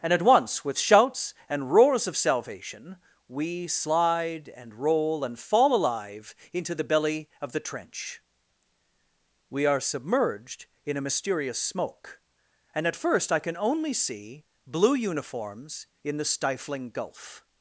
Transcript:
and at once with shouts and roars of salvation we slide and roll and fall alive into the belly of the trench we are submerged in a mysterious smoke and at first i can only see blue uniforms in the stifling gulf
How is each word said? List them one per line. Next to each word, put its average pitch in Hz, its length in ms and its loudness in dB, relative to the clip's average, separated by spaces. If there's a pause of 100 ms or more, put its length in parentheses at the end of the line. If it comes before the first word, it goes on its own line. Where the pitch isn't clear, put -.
and 165 80 0
at 175 100 2
once 185 440 4
with 139 140 -4
shouts - 540 4 (140)
and 139 240 -4
roars 240 360 6
of 170 100 -4
salvation 123 800 -4 (300)
we 170 400 -6
slide 165 880 0
and 120 180 -16
roll 156 500 2
and 120 140 -6
fall 254 380 4
alive 110 580 -2 (180)
into 175 220 -4
the 151 100 -2
belly 156 460 2 (120)
of 135 120 -8
the 156 80 -2
trench - 600 -12 (1300)
we 139 160 0
are 143 140 2
submerged 135 880 -4 (180)
in 143 120 -4
a 139 60 -4
mysterious 139 560 -4
smoke - 600 -6 (540)
and 160 120 -2
at 165 100 0
first 294 360 0
i 156 60 2
can 170 180 -4
only 285 360 -2
see 113 520 -8 (220)
blue 180 280 2
uniforms 139 920 -6 (160)
in 147 140 -4
the 151 80 -4
stifling 135 680 -4
gulf - 560 -12 (140)